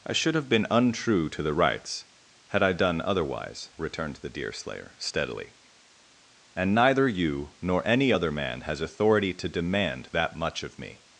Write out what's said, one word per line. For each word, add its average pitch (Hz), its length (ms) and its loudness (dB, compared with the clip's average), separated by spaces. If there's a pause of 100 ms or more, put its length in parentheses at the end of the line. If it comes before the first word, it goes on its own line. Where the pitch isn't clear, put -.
"I - 80 -4
should 160 220 0
have 143 140 -2
been 110 220 4
untrue 110 580 4
to - 140 -6
the 76 100 0
rights, 73 520 0 (420)
had 101 160 2
I 95 100 4
done 85 280 2
otherwise," 69 760 -4
returned 78 400 -6
the - 120 -10
Deerslayer, 53 680 -10
steadily; 60 580 -4 (1000)
"and 95 180 0
neither 131 360 4
you, 76 420 -2 (100)
nor 90 260 0
any 123 260 4
other 87 200 2
man 67 320 -4
has 76 200 -6
authority 104 520 2
to - 140 -8
demand 85 640 -2
that 82 240 -2
much 80 280 -6
of 65 140 -14
me. 55 220 -14 (200)